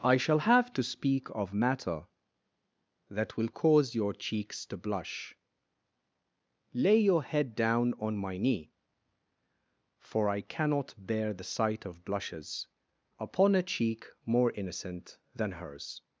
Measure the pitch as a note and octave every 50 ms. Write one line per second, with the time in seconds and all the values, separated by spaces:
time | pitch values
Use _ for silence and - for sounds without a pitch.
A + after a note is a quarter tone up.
0 | - C3 C3 B2+ - - D#3 D#3 - G#3+ A#3+ B3 A#3+ A#3+ - - A#2+ - - _
1 | - C#3 C3+ C3+ - - - A2 G2+ F#2 G2+ G#2 A#2 B2+ C3 B2+ - - E2 D2+
2 | E2 _ _ _ _ _ _ _ _ _ _ _ _ _ _ _ _ _ _ _
3 | _ _ G2+ G2+ G#2+ - - - A2+ A2 _ - - D#3+ D#3 D3+ C#3 B2 - A2+
4 | G#2 G2+ G2 - - - A2+ G#2+ G#2 _ - - - _ G#2+ F2 - G#2 G#2 F#2
5 | E2+ - - - - - - _ _ _ _ _ _ _ _ _ _ _ _ _
6 | _ _ _ _ _ _ _ _ _ _ _ _ _ _ - A#2+ C3+ F#3+ G#3+ A3+
7 | G#3+ G3+ F#3 D#3+ C3 - - D3 D3 B2+ G#2+ - A2+ A2+ A2+ A#2+ A#2+ A#2+ A#2 -
8 | A2 A2 A2 G2+ G2 F#2+ F#2+ F#2 G#2+ C3 B2 F2 D#2 _ _ _ _ _ _ _
9 | _ _ _ _ _ _ _ _ _ _ _ _ _ _ _ _ _ _ _ _
10 | _ - - A2 G#2+ G2+ G2+ G#2 G2+ _ - - D#3 D3+ D3 C#3+ C3+ - - G#2
11 | F#2+ F#2 A2 A2 A2 G#2+ G2+ F2+ F#2 - - - A2+ A2 G#2+ - - F#2+ E2 E2+
12 | _ - G2+ G2 - - - D#2+ D2 - - - - _ _ _ _ _ _ _
13 | _ _ _ _ A#2 G#2+ - - G3 G3+ G3 F#3 F3+ - - - A#2 A2+ A2+ A2+
14 | - - - _ _ A#2 A#2 B2 B2 A#2+ - G#2 G2 F#2 - - - F#2 F2+ F2
15 | - - - _ _ _ _ - A2 G#2 F#2 E2+ E2+ D2+ C#2+ C#2+ - - - -
16 | _ _ _ _